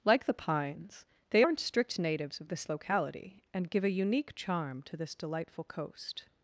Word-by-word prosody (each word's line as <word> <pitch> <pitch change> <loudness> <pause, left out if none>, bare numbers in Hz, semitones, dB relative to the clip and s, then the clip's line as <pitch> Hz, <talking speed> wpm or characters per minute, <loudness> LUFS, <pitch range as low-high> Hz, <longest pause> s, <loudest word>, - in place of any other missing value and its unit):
Like 225 +5 +7
the 270 - +3
pines, 155 0 -3 0.3
they 215 +3 +9
aren't 305 +5 +7
strict 240 -3 +1
natives 155 -3 -1
of 155 - -14
this 175 -3 -5
locality, 195 +5 -2
and 180 -3 -3
give 200 -1 +2
a 195 - +5
unique 205 +10 +1
charm 150 -8 -3
to 170 - -11
this 165 -2 -6
delightful 160 0 -6
coast. - - -8
180 Hz, 175 wpm, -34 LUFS, 155-205 Hz, 0.3 s, they